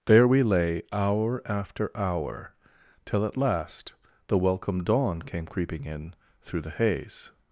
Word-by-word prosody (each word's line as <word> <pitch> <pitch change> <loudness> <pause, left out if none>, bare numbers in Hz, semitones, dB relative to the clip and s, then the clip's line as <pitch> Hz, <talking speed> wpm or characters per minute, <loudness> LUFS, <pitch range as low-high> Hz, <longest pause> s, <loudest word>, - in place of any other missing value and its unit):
There 115 +2 +10
we 130 +2 +6
lay 85 -8 +2
hour 105 +5 +1
after 105 0 -3
hour 90 -7 -4 0.5
till 105 +1 0
at 105 - -5
last 130 - -2 0.3
the - - +3
welcome 95 0 0
dawn 110 -6 +1
came 80 -1 -7
creeping 85 -4 -5
in 75 +3 -9 0.3
through 85 - -5
the 80 - -9
haze. 110 +1 -2
100 Hz, 145 wpm, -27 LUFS, 85-110 Hz, 0.5 s, There